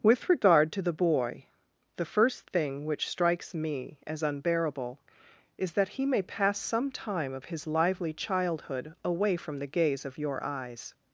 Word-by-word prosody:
With 230 - +5
regard 170 - +7
to 195 - -3
the 175 -2 0
boy, 155 -8 +1 0.5
the 170 - -1
first 220 +9 +2
thing 150 -4 -1
which 155 -1 -1
strikes 175 +1 +1
me 150 -4 -4
as 155 0 -6
unbearable 145 -3 -1 0.6
is 185 -3 -2
that 195 0 +2
he 270 - -2
may 265 -7 +3
pass 200 +2 +1
some 235 +7 -1
time 175 - -4
of 135 0 -9
his 165 -3 -7
lively 165 +1 +1
childhood 160 - -2
away 180 +2 +2
from 150 -4 -7
the 140 - -4
gaze 145 -2 +1
of 130 - -9
your 145 -3 -3
eyes. 125 -3 -6
160 Hz, 165 wpm, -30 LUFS, 145-185 Hz, 0.6 s, regard